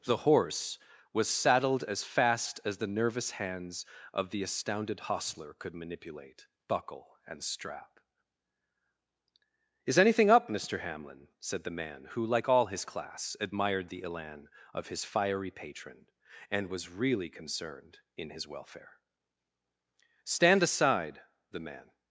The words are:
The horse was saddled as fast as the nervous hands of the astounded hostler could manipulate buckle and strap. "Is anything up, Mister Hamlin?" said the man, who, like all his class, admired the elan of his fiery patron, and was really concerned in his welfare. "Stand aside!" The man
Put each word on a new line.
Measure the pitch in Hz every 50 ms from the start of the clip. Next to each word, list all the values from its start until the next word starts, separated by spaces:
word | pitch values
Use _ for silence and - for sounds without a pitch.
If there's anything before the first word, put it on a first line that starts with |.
| _
The | 127 117
horse | - - 147 156 123 90 80 - - - - - - - - - - _ _ -
was | 107 110 -
saddled | - - - 147 123 127 131 135 135 127 -
as | 110 101 - -
fast | - - - 127 120 117 113 - - - - _
as | 104 98
the | - 110
nervous | 98 101 110 117 117 113 123 - -
hands | - - 104 92 92 90 90 90 87 - - - - - - - -
of | - 95 92
the | - 101 95
astounded | 92 - - - - 104 104 107 104 104 92
hostler | - - 104 90 - - - - 80 73 76
could | _ - 90 85
manipulate | 85 82 82 85 - - 85 76 73 69 67 65 - - _ _ _ _
buckle | - 107 90 - - 76 65 - _ _ _ _
and | - 80 73 -
strap. | - - - - 80 71 71 - _ _ _ _ _ _ _ _ _ _ _ _ _ _ _ _ _ _ _ _ _ _ _ _ _ _ _ _ _ _ _ _ _ _ _ _ _ _ _ _
"Is | - 127 160
anything | 190 226 220 - 220 202
up, | 220 240 233 -
Mister | 107 98 - - 104 90
Hamlin?" | 95 87 80 78 73 71 67 67 73 _ _ _
said | - - - 90 -
the | 90 85
man, | 82 80 78 73 69 65 -
who, | - 120 113
like | 110 120 117 110 -
all | 127 127 120
his | 95 98 90 -
class, | - - 87 85 - - - - - - -
admired | 107 95 101 101 98 101 98 95 92 85
the | 92 90
elan | 92 87 85 82 78 78 76 73 73 - _ - - - -
of | - 87
his | - 87 - -
fiery | - - 107 101 101 98 98 95 92
patron, | - - - 76 71 - - 73 - 78 73 _ _ _ _ _ - - - _
and | 101 101 101 87
was | 92 90 87 90
really | 87 95 123 135 127 101 87 80
concerned | - - 80 73 - - 87 80 71 65 69 80 - - _ _ _
in | - 85 73
his | 76 78 76
welfare. | 73 73 69 - - - 76 73 - - _ _ _ _ _ _ _ _ _ _ _ _ _ _ _ _ _ _ _ _ _ _ _ _ _ _
"Stand | - - - 175 170 190 202 175
aside!" | - - - 156 139 120 95 82 78 71 - - _ _ _ _ _
The | - 87
man | 82 78 69 65 64 _ _ _ _ _